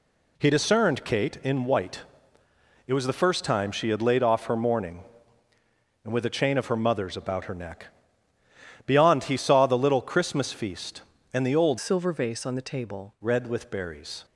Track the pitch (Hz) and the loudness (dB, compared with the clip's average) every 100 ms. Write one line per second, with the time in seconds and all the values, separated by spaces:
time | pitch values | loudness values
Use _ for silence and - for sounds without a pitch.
0 | _ _ _ _ 143 143 - 220 208 123 | _ _ _ _ 2 2 2 4 4 0
1 | - 110 113 - 135 135 123 131 90 - | -2 0 0 -4 -4 -2 0 0 0 -12
2 | - _ _ _ _ _ _ _ - 135 | -18 _ _ _ _ _ _ _ -2 -2
3 | 127 - 180 175 - 110 101 - 113 107 | 0 2 2 2 0 0 0 -2 -2 2
4 | 117 123 120 113 - 117 120 117 90 87 | 2 4 4 2 0 -2 0 -2 -4 -12
5 | 85 - _ _ _ _ _ _ _ _ | -20 -20 _ _ _ _ _ _ _ _
6 | 110 117 110 - 139 139 - 113 113 107 | -6 -4 -2 -2 0 0 0 0 0 0
7 | 92 98 - 95 - 90 85 - - _ | -4 -6 -6 -6 -6 -10 -10 -14 -20 _
8 | _ _ _ _ _ - - - - 139 | _ _ _ _ _ -20 -20 -14 2 6
9 | 165 147 - 131 - 135 135 123 143 139 | 6 6 0 -2 4 6 6 4 4 2
10 | - 180 175 147 123 - 107 85 - - | 2 -2 0 -4 -4 -6 -8 -8 -14 -16
11 | - _ _ 127 131 147 165 117 - 185 | -20 _ _ -4 0 2 2 0 -2 -2
12 | 180 156 120 117 135 127 - 139 110 98 | -2 -4 -4 -4 -6 -8 -6 -8 -8 -12
13 | 98 _ 107 123 120 117 - 101 87 73 | -14 _ 0 0 0 -6 -4 -8 -8 -10
14 | 73 - - | -14 -16 -16